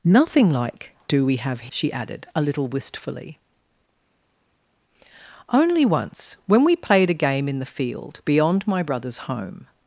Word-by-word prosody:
"Nothing 245 - +6
like 120 -5 -4
do 140 -2 +3
we 135 0 +2
have," 125 0 -7
she 150 +3 -2
added, - - -8
a - - 0
little 145 -1 -1
wistfully. 135 +2 -7 2.1
"Only 305 +3 +4
once, - - -3
when 220 +8 +5
we 345 +1 +5
played 190 - +4
a 175 - +2
game 140 -2 0
in 135 -1 -4
the 130 - -9
field 130 -3 -7
beyond 160 +7 +2
my 190 -3 0
brother's 125 -5 -5
home. - - -9
150 Hz, 145 wpm, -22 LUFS, 135-200 Hz, 2.1 s, Nothing